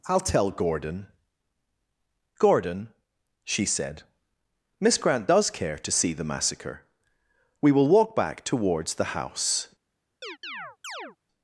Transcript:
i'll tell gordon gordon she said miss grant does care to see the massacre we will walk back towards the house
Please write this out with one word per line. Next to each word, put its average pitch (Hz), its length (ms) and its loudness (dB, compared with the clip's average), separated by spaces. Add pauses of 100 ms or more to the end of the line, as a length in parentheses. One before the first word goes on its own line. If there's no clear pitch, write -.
i'll 185 120 2
tell 107 320 2
gordon 82 560 -2 (1300)
gordon 104 500 2 (540)
she - 220 -2
said 78 380 -4 (760)
miss 220 180 4
grant 127 320 0
does 202 240 4
care 76 280 -6
to - 120 -8
see - 220 0
the 76 100 -6
massacre 69 640 -6 (760)
we 147 100 6
will 139 160 6
walk 214 280 4
back 87 280 -2
towards 90 520 -2
the - 200 -2
house - 540 -6 (1700)